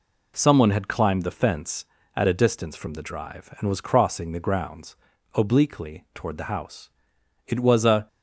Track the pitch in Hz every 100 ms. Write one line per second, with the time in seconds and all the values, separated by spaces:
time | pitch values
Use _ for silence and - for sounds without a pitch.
0 | _ _ _ - 147 139 113 101 95 -
1 | 107 95 85 - 120 80 - - - _
2 | _ - 101 90 117 - 82 - 85 76
3 | 76 80 78 - - - 104 95 - 127
4 | 101 - 82 82 80 95 78 80 78 _
5 | _ _ _ - 104 127 147 - 78 78
6 | _ - 85 78 80 98 76 - - _
7 | _ _ _ _ - 117 123 120 113 107
8 | 107 _